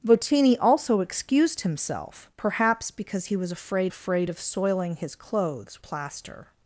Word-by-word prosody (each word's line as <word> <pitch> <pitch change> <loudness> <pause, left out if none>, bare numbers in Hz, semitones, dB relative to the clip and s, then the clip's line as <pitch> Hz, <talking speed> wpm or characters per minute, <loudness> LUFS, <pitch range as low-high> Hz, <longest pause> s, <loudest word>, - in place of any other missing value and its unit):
Votini 250 +2 +6
also 250 -1 +4
excused 295 - +1
himself, 165 -8 -5
perhaps 225 +2 +1
because 195 -3 -7
he 205 - -2
was 180 -2 -3
afraid 185 +1 -3
afraid 180 -1 -2
of 175 - -8
soiling 185 -3 -1
his 160 -3 -9
clothes 170 - -5
plaster. 145 -2 -10
195 Hz, 135 wpm, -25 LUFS, 175-230 Hz, -, Votini